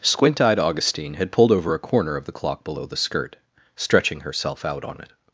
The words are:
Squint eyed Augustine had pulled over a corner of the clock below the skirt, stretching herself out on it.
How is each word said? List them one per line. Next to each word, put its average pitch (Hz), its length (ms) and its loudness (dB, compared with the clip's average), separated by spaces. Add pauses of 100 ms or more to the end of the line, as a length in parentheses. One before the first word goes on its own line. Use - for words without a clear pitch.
Squint - 400 2
eyed 110 160 6
Augustine 78 560 -2
had 92 180 -4
pulled 117 200 6
over 85 220 2
a 78 60 -2
corner 78 360 0
of 71 100 -6
the - 60 -8
clock - 340 -6
below 73 220 -8
the - 100 -12
skirt, - 400 -4 (400)
stretching - 460 0
herself - 420 -6
out 71 200 -6
on - 160 -12
it. - 120 -20 (220)